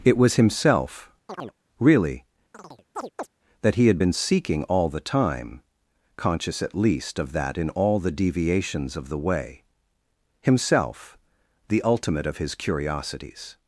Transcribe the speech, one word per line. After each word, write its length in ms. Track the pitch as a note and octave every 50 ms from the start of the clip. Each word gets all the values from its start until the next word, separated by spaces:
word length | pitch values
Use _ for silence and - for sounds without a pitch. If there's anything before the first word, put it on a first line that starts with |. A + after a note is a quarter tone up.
| -
It 140 | C3 A2
was 180 | A#2 B2 A#2+ -
himself, 760 | - A#2 G#2 - - - D#3+ B2 D#2 B1+ - - - - _ _ _ _ - - - D3+ G#2+ _ _ _ _ _ _
really, 480 | A#2 D3 D#3+ A#2+ F2 D2 B1+ B1 _ _ _ _ _ _ - - F#3 E3+ C3 - _ _ _ - C4 - _ - - _ _ _ _ _ _ _
that 140 | - G#2+ G2
he 100 | A#2+ A#2+
had 140 | A2+ G2
been 160 | D#2 F#2 F2+ E2+
seeking 500 | - - - F#3 F#3+ - - E2 D2+ C#2
all 240 | - F2+ F#2 E2+
the 140 | D#2+ C#2+ D2+
time, 580 | _ - - C#3 B2+ F2+ C2+ B1 A#1+ A1+ A#1 C2 _ _ _ _ _ _ _ _ _ _ _
conscious 460 | - - F2+ E2+ D#2+ - - - -
at 120 | - - -
least 460 | - G#2+ A2+ D#2+ B1+ - - - -
of 140 | D#2 C2 D2
that 240 | D#2 C#2+ C2+ C2
in 100 | - E2 D#2
all 300 | - F#2 F#2+ G#2 G#2 G#2
the 120 | F2 F#2
deviations 840 | D#2 - G2 F2+ D#2 F2 E2 E2 F2 G2 G2 - - D2 C#2 C2 C#2+
of 140 | D#2+ C2 C2
the 80 | D2+
way; 460 | D2 D2 F#2 F2+ D2+ B1+ B1+ C2 _ _ _ _ _ _ _ _ _ _ _ _ _ _ _ _ _
himself, 760 | _ C#3 C3 B2 - - E3+ C3 D#2 A#1 A1+ - - - - _ _ _ _ _ _ _ _ _ _
the 140 | _ G#2 A2+
ultimate 440 | - A2+ A#2+ A#2 - - D#2+ D2+ D2
of 120 | D2+ D2
his 180 | - E2 C#2+ -
curiosities. 1000 | - - - F2+ C#2+ D2 D2 D2+ D2 C#2 - - C#2+ - - _ - - - - _ _